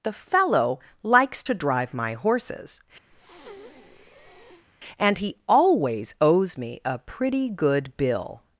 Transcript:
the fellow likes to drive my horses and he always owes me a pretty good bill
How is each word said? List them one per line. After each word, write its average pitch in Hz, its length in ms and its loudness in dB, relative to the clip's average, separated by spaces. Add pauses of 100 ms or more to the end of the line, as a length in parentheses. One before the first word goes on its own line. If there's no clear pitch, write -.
the 214 100 -4
fellow 165 640 0 (240)
likes 247 400 2
to - 120 -4
drive 131 400 -2
my 117 200 -4
horses - 680 -4 (2250)
and 202 180 2
he 196 200 -6 (100)
always 196 760 4
owes 175 340 4
me 120 280 -10
a 131 140 -2
pretty 262 500 -4
good 143 480 0
bill 120 460 -2 (160)